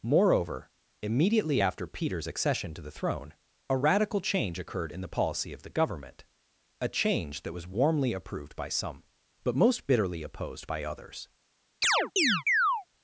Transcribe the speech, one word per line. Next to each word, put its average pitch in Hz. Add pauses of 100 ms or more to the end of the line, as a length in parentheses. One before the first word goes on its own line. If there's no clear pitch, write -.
Moreover, 113 (320)
immediately 147
after 92
Peter's 92
accession 87
to 82
the 73
throne, 76 (340)
a 135
radical 190
change 98
occurred 85
in 92
the 87
policy 82
of 65
the -
government, 82 (560)
a 120
change 92
that 92
was 87
warmly 131
approved 90
by 73
some, 71 (400)
but 120
most 226
bitterly 95
opposed 73
by 78
others. - (1800)